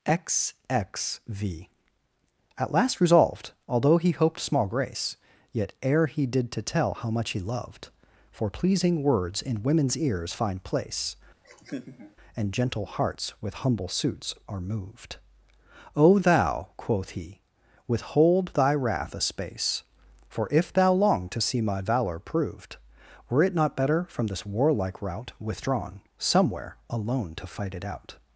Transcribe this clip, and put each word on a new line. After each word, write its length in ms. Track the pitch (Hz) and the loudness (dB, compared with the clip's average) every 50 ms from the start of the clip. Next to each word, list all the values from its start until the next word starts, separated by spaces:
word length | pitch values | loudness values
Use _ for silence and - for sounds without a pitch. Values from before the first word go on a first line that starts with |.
| _ | _
X 520 | - 160 175 _ - - - - - - _ _ | 2 0 0 _ -4 -2 -2 -2 -4 -8 _ _
X 520 | - 135 117 95 - - - - - - - _ | -2 0 0 0 -2 -6 -8 -8 -8 -8 -10 _
V 420 | - 107 98 104 98 85 78 - _ _ _ _ _ _ _ _ _ _ _ _ _ _ _ _ _ _ | -10 -8 -6 -4 -6 -6 -8 -12 _ _ _ _ _ _ _ _ _ _ _ _ _ _ _ _ _ _
At 140 | - 131 - | -6 -4 0
last 280 | - 160 240 254 - - | 2 2 2 2 2 0
resolved, 520 | 180 156 170 165 113 73 - - - - _ _ _ | 4 6 8 6 6 4 0 -10 -16 -18 _ _ _
although 300 | - 123 120 127 143 165 | -2 -2 2 4 4 4
he 140 | 170 160 180 | 6 4 2
hoped 280 | 160 - 160 160 - - | 2 2 0 0 0 -4
small 260 | - - 156 135 107 | -4 0 0 0 0
grace, 500 | 95 107 131 131 110 - - - - - _ _ _ _ _ _ _ | 0 0 -4 -4 -4 -6 -8 -8 -8 -10 _ _ _ _ _ _ _
Yet 220 | - 117 101 - _ _ - | -4 -4 -4 -4 _ _ -2
ere 240 | 131 143 160 165 | 0 2 2 2
he 180 | 143 - 156 143 | 2 0 -2 -2
did 260 | 123 117 131 123 117 - | 0 0 -2 -2 0 -6
to 100 | 113 107 | -6 -6
tell 320 | - - 170 139 101 - | -2 -2 0 0 0 -2
how 160 | - - 113 | -4 -4 -2
much 200 | 110 117 113 - | -2 -2 -2 -2
he 80 | - 107 | -4 -6
loved, 500 | 90 101 123 120 - - - - - - _ _ _ _ _ _ _ _ | -4 -4 -6 -6 -8 -10 -14 -18 -20 -20 _ _ _ _ _ _ _ _
For 180 | - - 190 | -6 -4 -4
pleasing 560 | 175 - - - 185 196 180 180 175 175 156 139 | -4 -2 -2 0 2 2 2 2 2 2 2 4
words 380 | 147 127 98 90 87 95 - | 4 4 4 2 -2 -6 -8
in 220 | - - 120 104 101 | -4 -4 -4 -2 0
women's 340 | 135 156 165 143 127 - | 2 2 4 2 2 0
ears 340 | - 160 139 101 87 85 85 | 0 0 -2 -2 -2 -4 -6
find 320 | - - 113 104 92 95 | -4 -2 -2 -2 -2 -6
place, 540 | _ - - 123 - - - - - - - _ - - - _ _ - - - - - 143 127 117 - 139 - 113 - _ _ - - - | _ -4 -4 -4 -4 -4 -8 -8 -8 -8 -10 _ -20 -20 -20 _ _ -20 -20 -20 -14 -10 -10 -10 -10 -12 -18 -18 -20 -20 _ _ -20 -12 -6
And 180 | - 107 98 95 | -4 -4 -2 0
gentle 320 | - 123 127 - 113 101 | -2 -2 -2 -2 -6 -8
hearts 480 | - - - 135 92 - - - - - _ | -6 -4 -2 -2 -2 -2 -6 -10 -12 -10 _
with 120 | - 101 - | -10 -10 -8
humble 340 | - - 131 120 98 92 | -2 0 0 0 0 -2
suits 480 | 90 - - - 139 90 - - - - - _ - | -6 -4 -2 -2 -2 -4 -4 -10 -12 -12 -12 _ -10
are 100 | 104 95 | -8 -8
moved: 600 | 90 95 110 110 101 101 - - - - - - _ _ _ _ _ _ _ _ _ _ - - - - _ | -6 -6 -6 -6 -6 -10 -16 -20 -18 -18 -18 -18 _ _ _ _ _ _ _ _ _ _ -20 -20 -20 -8 _
"O 240 | 147 151 170 196 208 | 8 8 8 8 8
thou," 520 | 175 180 170 139 87 73 58 62 - - _ | 6 6 6 6 4 2 0 -4 -6 -10 _
quoth 360 | - - - 117 95 92 - | -10 -2 0 0 0 0 -6
he, 280 | - 98 82 87 98 _ _ _ _ _ _ _ _ _ _ | -8 -10 -10 -10 -16 _ _ _ _ _ _ _ _ _ _
"withhold 680 | - 120 110 - - - 147 156 170 175 190 185 175 - | -2 -2 -2 -2 0 4 6 6 6 6 4 0 0 0
thy 220 | 151 131 139 147 | 2 2 4 2
wrath 400 | 147 131 113 95 69 73 87 - | 2 0 0 0 0 -2 -6 -4
a 60 | - | -4
space, 640 | - - - - 92 - - 113 - - - - - _ _ _ - - - - - | -4 -4 -4 -6 -8 -8 -8 -6 -6 -6 -6 -6 -10 _ _ _ -20 -20 -20 -20 -20
For 220 | _ - - 107 - | _ -4 -4 -2 2
if 220 | 147 156 180 - - | 2 0 0 2 2
thou 180 | 190 185 190 | 4 4 4
long 380 | 185 185 202 208 151 95 90 90 | 4 4 4 2 2 0 -2 -4
to 100 | - 120 | -4 -4
see 220 | - - - 123 | -4 -2 -2 0
my 200 | 110 107 98 98 | 0 0 -2 -2
valor 380 | 92 98 113 127 117 92 82 85 | 0 0 0 0 0 -2 -4 -6
proved, 560 | - - - 165 147 90 85 87 - - - - - - - - - - - - - _ | -8 -4 -2 -2 -2 -2 -6 -10 -16 -18 -18 -20 -20 -20 -20 -20 -20 -20 -20 -20 -8 _
Were 160 | 123 135 175 | 4 4 4
it 100 | 190 170 | 4 4
not 220 | 175 156 147 - | 2 0 2 2
better 260 | - 135 139 156 170 180 - | 0 2 2 2 0 0 -4
from 180 | - - 120 | -4 -4 -2
this 180 | 104 98 - - | -2 -2 -6 -6
warlike 560 | 104 101 113 131 156 151 107 95 95 95 - | -6 -2 2 2 2 2 2 0 -2 -4 -6
rout 300 | 101 95 85 101 123 - - _ | -8 -6 -6 -8 -10 -12 -14 _
Withdrawn, 640 | 107 110 104 - - 123 135 110 78 - 92 98 _ _ _ | -6 -6 -6 -4 -2 -2 -2 -2 -2 -6 -12 -16 _ _ _
somewhere, 600 | _ - - - 180 196 120 107 76 55 57 - _ _ - | _ -4 2 4 4 4 4 0 -4 -8 -12 -14 _ _ -6
alone 460 | 123 117 104 110 127 135 101 82 80 | -4 -4 -2 -2 -2 -2 -4 -6 -8
to 100 | - - | -10 -12
fight 300 | 90 - - 104 95 90 | -12 -8 -8 -6 -6 -6
it 100 | 90 98 | -8 -8
out? 300 | 101 90 - - - - - _ _ _ | -8 -8 -10 -12 -18 -20 -20 _ _ _